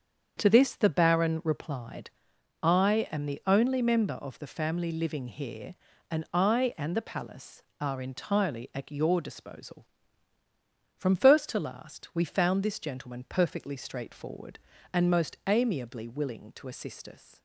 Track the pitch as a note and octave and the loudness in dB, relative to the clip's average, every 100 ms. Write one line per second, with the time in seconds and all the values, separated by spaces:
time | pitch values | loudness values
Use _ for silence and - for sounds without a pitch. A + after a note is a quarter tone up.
0 | _ _ _ - G3+ A3 C4+ - G3 D#3 | _ _ _ 2 6 6 6 2 2 4
1 | E3 E3 E3 D#3+ E3 D3+ - C3+ A#2+ A2+ | 4 4 2 0 0 -2 -4 -8 -6 -12
2 | - _ _ _ _ _ E3 F3+ G3 G#3+ | -14 _ _ _ _ _ 4 4 4 2
3 | - D3+ D3 C#3+ - G3+ B3 C4 A#3 A#3 | 0 -4 -4 -2 4 4 4 2 2 2
4 | G3+ B2+ C3+ - C#3+ - D#3 E3+ E3+ D#3+ | 0 -2 -6 -8 -10 -4 -2 0 -2 -2
5 | D#3+ D3+ B2 G#2+ C3 A2 A2 - _ _ | -2 -2 -6 -6 -8 -6 -10 -14 _ _
6 | _ D#3+ D#3+ F3+ G3 A#3+ C4 - D3+ F#3 | _ -4 -2 0 2 2 0 -2 -4 -4
7 | - C#3 A#2 - - - _ _ D3 C3+ | -4 -10 -8 -14 -18 -20 _ _ -4 -4
8 | C3 C3 - G3+ F#3 A2+ A#2+ C#3+ - C#3+ | -6 -10 -2 0 0 -4 -8 -10 -8 0
9 | D#3 F3+ B2+ - - - - - - _ | 2 2 -2 -12 -14 -14 -16 -18 -20 _
10 | _ _ _ _ _ _ _ _ _ _ | _ _ _ _ _ _ _ _ _ _
11 | F#3 F#3 C4 D4+ - F#3 C#3+ - - - | 0 6 8 8 4 -4 -4 -8 -14 -16
12 | - E3+ F3 - F3+ F#3+ G#3 - D3+ B2+ | -6 -2 0 2 2 2 0 -4 -8 -8
13 | B2+ B2 - - E3+ - C#3+ C#3 - B2+ | -10 -12 -4 2 2 0 -8 -8 -6 -6
14 | A#2+ - - - - - _ - - F3+ | -8 -10 -10 -10 -12 -16 _ -20 -4 2
15 | F3 F3 D#3+ - - A3 B3 D3+ A#2+ A#2+ | 4 2 0 -4 0 2 2 -2 -4 -8
16 | A#2 C3 C#3 A2+ G#2+ - C3 - C3+ - | -8 -4 -4 -4 -12 -12 -12 -10 -10 -10
17 | - - - - | -16 -18 -20 -20